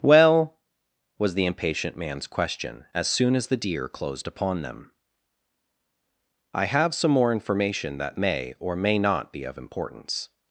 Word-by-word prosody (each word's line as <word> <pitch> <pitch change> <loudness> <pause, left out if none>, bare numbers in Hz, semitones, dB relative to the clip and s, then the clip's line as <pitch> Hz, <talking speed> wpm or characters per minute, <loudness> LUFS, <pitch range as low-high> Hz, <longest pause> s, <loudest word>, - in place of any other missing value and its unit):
"Well?" 160 +1 +8 0.6
was 100 -4 0
the 95 -1 +2
impatient 85 -3 -2
man's 75 -5 -6
question - - -4
as - - 0
soon 125 +1 +4
as 125 -2 0
the 130 - +1
deer 90 - -3
closed 70 0 -7
upon 95 -4 -3
them. 65 -4 -12 1.6
"I - - +1
have 160 +4 +2
some 165 -2 +3
more 125 -4 +5
information 100 -8 -1
that 70 0 -5
may 65 -1 -1
or 90 -1 -4
may 105 +4 +2
not 100 -1 +1
be - - -9
of - - -9
importance." - - -6
100 Hz, 155 wpm, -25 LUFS, 85-130 Hz, 1.6 s, Well